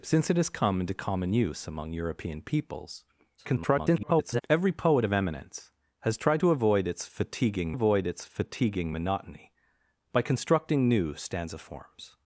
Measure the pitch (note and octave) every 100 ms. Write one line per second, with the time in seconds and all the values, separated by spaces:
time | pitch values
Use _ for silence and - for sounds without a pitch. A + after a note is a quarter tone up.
0 | - D#3+ - F3 E3 - A2 F#2+ F2+ F#2+
1 | - F#2+ F2+ A2+ F#2+ D2 - D#2 D#2 E2
2 | E2 D#2+ F2+ D2+ - D3+ - D2 D#2+ -
3 | _ _ _ _ - B2 B2+ C#3+ D3+ E3+
4 | G3+ E3 - A#2 - D#3+ F#3+ - E3+ C#3
5 | G#2+ G2+ F#2+ D2 - - - _ _ _
6 | A#2 A2+ - D#3 F3 D3 A2 G#2 F2+ E2+
7 | - - F#2 - A#2 F#2 E2 G2+ A2 G2+
8 | F2+ - - - G2+ - A#2+ F#2 E2 D#2+
9 | E2+ G2 - C#2+ - _ _ _ _ _
10 | _ B2 - C3 - D#3+ - D3 B2 A#2
11 | D#2+ C#2 - F2+ E2 D#2+ - C#2 - -
12 | - _ _